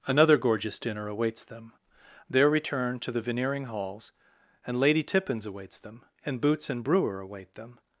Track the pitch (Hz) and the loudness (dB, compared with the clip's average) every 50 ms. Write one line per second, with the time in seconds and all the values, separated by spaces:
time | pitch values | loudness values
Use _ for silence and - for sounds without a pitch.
0 | _ - 131 147 156 151 151 135 - 123 110 107 101 107 - - - 120 107 104 | _ 2 6 6 8 8 8 6 6 2 0 2 0 -6 -6 -4 -6 -6 -6 -4
1 | 107 104 104 104 117 113 113 - - - 113 113 113 113 _ _ _ _ _ _ | -6 -6 -2 0 0 -2 -2 -4 -12 -12 -14 -16 -16 -18 _ _ _ _ _ _
2 | - - - - - _ 127 131 139 147 151 156 151 - 151 131 127 123 127 120 | -20 -20 -20 -20 -14 _ 4 4 6 6 4 2 0 -2 -4 -2 -2 -2 -4 -4
3 | - - 117 117 104 120 117 120 127 135 139 139 135 120 113 104 98 95 101 110 | -6 -2 -2 -2 -2 0 -2 0 0 -2 -2 -4 -6 -6 -4 -4 -4 -4 -6 -10
4 | - - _ _ _ _ _ _ _ _ _ _ _ - 123 123 131 147 151 160 | -12 -14 _ _ _ _ _ _ _ _ _ _ _ -4 0 4 4 6 4 4
5 | 147 - - 190 185 - 127 110 101 107 95 98 98 - - - - 107 110 120 | 0 2 0 0 0 0 -4 -4 -4 -8 -10 -10 -12 -12 -14 -14 -14 -16 -18 -18
6 | - _ _ _ _ 151 135 120 120 147 156 151 - - 131 120 113 131 165 196 | -20 _ _ _ _ -6 -4 2 2 2 2 2 -2 -4 -4 -4 0 0 2 2
7 | 160 113 98 95 98 95 101 98 95 _ _ - 113 120 123 123 _ _ _ _ | 2 0 -2 -6 -8 -10 -10 -12 -12 _ _ -16 -16 -16 -18 _ _ _ _ _